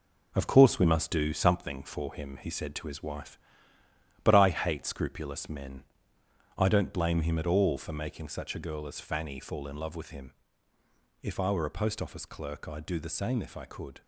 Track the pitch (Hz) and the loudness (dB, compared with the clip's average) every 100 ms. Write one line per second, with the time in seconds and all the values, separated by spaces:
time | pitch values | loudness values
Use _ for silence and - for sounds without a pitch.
0 | _ _ _ 101 - 131 131 - 85 82 | _ _ _ -2 6 10 10 8 4 4
1 | - 80 76 76 92 87 - 67 67 - | 2 0 0 4 4 4 -4 -8 -8 -6
2 | 71 - 69 69 85 - 76 73 76 71 | -6 -6 -10 -8 -10 -6 -8 -8 -10 -8
3 | 78 73 73 - _ _ _ _ _ _ | -8 -8 -12 -20 _ _ _ _ _ _
4 | _ _ - 101 95 85 90 73 - - | _ _ 6 8 8 4 -2 -2 -6 -4
5 | 80 - 71 71 - 73 67 67 - _ | -4 -4 -8 -8 -8 -8 -8 -12 -16 _
6 | _ _ _ _ _ - 95 101 76 90 | _ _ _ _ _ 0 2 4 2 0
7 | 85 85 82 82 82 92 95 69 - 76 | 2 2 2 0 2 4 4 0 -6 -6
8 | 76 - 78 - 73 92 80 78 73 - | -8 -8 -10 -8 -8 -8 -6 -6 -8 -10
9 | - 78 80 67 - 80 71 73 80 82 | -6 -6 -6 -10 -8 -8 -6 -6 -6 -6
10 | - 73 65 _ _ _ _ _ _ _ | -10 -12 -14 _ _ _ _ _ _ _
11 | _ _ 110 - 95 95 76 - 107 - | _ _ -8 -2 0 0 -2 -2 -4 -4
12 | 80 - - - 73 73 - 78 78 85 | -8 -8 -14 -8 -8 -8 -8 -10 -4 -4
13 | 78 - 101 127 76 - 69 - 73 - | -4 -6 -2 -2 -4 -10 -12 -10 -12 -12